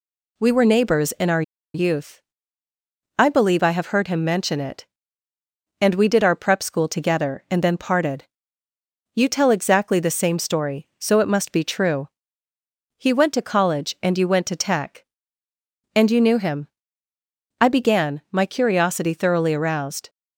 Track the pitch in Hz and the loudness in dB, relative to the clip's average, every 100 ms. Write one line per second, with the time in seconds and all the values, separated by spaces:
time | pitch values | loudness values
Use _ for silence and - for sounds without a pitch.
0 | _ _ _ _ 233 247 226 220 247 151 | _ _ _ _ 0 4 4 4 2 0
1 | 151 - 175 165 160 _ _ 165 175 151 | -2 -2 -2 0 -4 _ _ -4 -2 -2
2 | - - _ _ _ _ _ _ _ _ | -8 -20 _ _ _ _ _ _ _ _
3 | _ - 269 285 196 175 170 170 - 202 | _ 0 2 2 2 2 0 -2 -2 -4
4 | 185 170 160 175 - 147 135 - _ _ | -2 -2 -2 -2 -4 -6 -6 -12 _ _
5 | _ _ _ _ _ _ _ _ 196 185 | _ _ _ _ _ _ _ _ 0 2
6 | 208 226 202 170 - 190 - - 160 - | 2 4 2 2 0 0 -2 -4 -2 -2
7 | 160 165 143 135 _ 180 175 175 - 185 | -2 -2 -2 -6 _ 0 0 -2 -2 -2
8 | 160 139 _ _ _ _ _ _ _ _ | -2 -8 _ _ _ _ _ _ _ _
9 | _ - 269 - 277 208 - 196 208 185 | _ -2 0 2 2 2 2 0 2 0
10 | 165 - 180 170 - 160 147 139 - _ | 0 -2 -2 -2 -4 -4 -4 -8 -14 _
11 | - 214 202 202 - 170 156 - 185 143 | 0 0 2 -2 -2 -4 -4 -2 -2 -2
12 | 143 _ _ _ _ _ _ _ _ _ | -6 _ _ _ _ _ _ _ _ _
13 | 262 247 311 254 - 208 190 147 151 - | -2 2 2 0 -2 0 2 0 -6 -4
14 | 185 185 180 185 175 175 - 165 139 - | -2 0 0 0 -2 -6 -4 -4 -4 -16
15 | _ _ _ _ _ _ _ _ _ 220 | _ _ _ _ _ _ _ _ _ 2
16 | 220 233 226 233 190 147 147 _ _ _ | 4 4 2 2 -2 -6 -10 _ _ _
17 | _ _ _ _ _ _ 254 262 240 208 | _ _ _ _ _ _ 2 2 2 0
18 | 151 147 _ 190 196 - 240 185 175 - | 0 -6 _ -4 -2 -2 0 2 0 0
19 | 165 165 185 175 165 151 160 156 139 - | -4 -2 0 0 0 -2 -2 -4 -6 -12
20 | - _ _ | -16 _ _